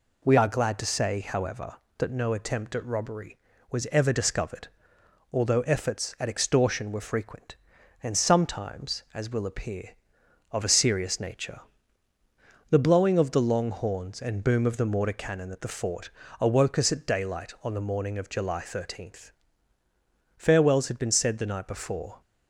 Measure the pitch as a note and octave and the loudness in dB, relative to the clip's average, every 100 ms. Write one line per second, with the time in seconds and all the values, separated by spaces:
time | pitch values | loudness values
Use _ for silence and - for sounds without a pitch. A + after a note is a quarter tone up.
0 | _ _ C3+ C3 A2 B2 A2+ G#2 G#2 - | _ _ 6 6 6 2 0 -2 -4 -2
1 | G2+ G2+ - G2+ F#2 B2 - - _ - | 0 -2 -4 -4 -4 -8 -12 -14 _ -6
2 | - B2+ A#2 A2 - A#2+ G#2+ B2 A#2 A2+ | -4 -2 -2 -2 -4 -6 -4 -8 -4 -6
3 | A2 G#2+ G2+ - _ _ _ B2 A#2+ D3+ | -4 -10 -14 -20 _ _ _ -6 0 2
4 | C3+ B2 - - D#2+ - - _ _ _ | 2 2 0 -2 -4 -8 -18 _ _ _
5 | _ _ _ C3 A#2+ A#2 B2 C#3 - A2+ | _ _ _ -2 2 2 2 0 0 -4
6 | - - B2 - - C3+ B2 - G#2 G#2 | -8 -6 -8 -4 2 4 4 0 -6 -8
7 | - A2+ - - - - _ _ - _ | -2 -4 -4 -18 -20 -20 _ _ -20 _
8 | A#2+ G2+ - F3 E3+ - G2+ - C3+ - | -4 -2 4 4 4 -4 -10 -12 -10 -10
9 | _ A2+ A2 A#2+ G2 - A#2+ F#2+ - _ | _ -10 -6 -4 -4 -6 -8 -10 -12 _
10 | _ _ _ _ _ A2+ G2+ - B2+ G2 | _ _ _ _ _ -4 2 2 4 0
11 | F#2 - F#2 - - - - _ _ _ | -2 -6 -8 -10 -12 -14 -20 _ _ _
12 | _ _ _ _ _ _ _ D3+ C#3 F3 | _ _ _ _ _ _ _ 4 6 6
13 | F#3+ F3+ C#3 C3+ A#2 A#2 A#2 G2+ A2 F#2+ | 6 4 4 2 2 2 0 -2 -4 -4
14 | F#2 - B2 G#2 B2 A#2+ A#2 A2+ A2+ G#2 | -6 -8 -6 0 2 4 2 0 0 2
15 | G#2 G2+ - F#2+ F#2 F#2 - - G2 F2 | 0 -4 -8 -8 -10 -10 -10 -4 -4 -4
16 | - - - - A#2 B2+ C3+ - - D#3 | -10 -20 -20 0 2 4 4 2 0 -2
17 | - G2 F#2+ F2 F#2 - A#2+ G#2+ G2+ G2+ | -2 -2 -2 -6 -10 -10 -6 -4 -2 -2
18 | G2+ G2+ F#2 - F#2+ F2 - G2+ F2+ - | -2 -6 -6 -4 -2 -4 -6 -8 -8 -12
19 | F2+ - - _ _ _ _ _ _ _ | -16 -18 -20 _ _ _ _ _ _ _
20 | _ _ _ _ - D#3+ D3 C#3 - A#2+ | _ _ _ _ 6 6 8 4 2 -4
21 | A#2 - B2 A2 G#2 G2 - G2 - F2+ | 0 0 0 -2 -4 -4 -6 -10 -6 -6
22 | - - _ _ | -6 -14 _ _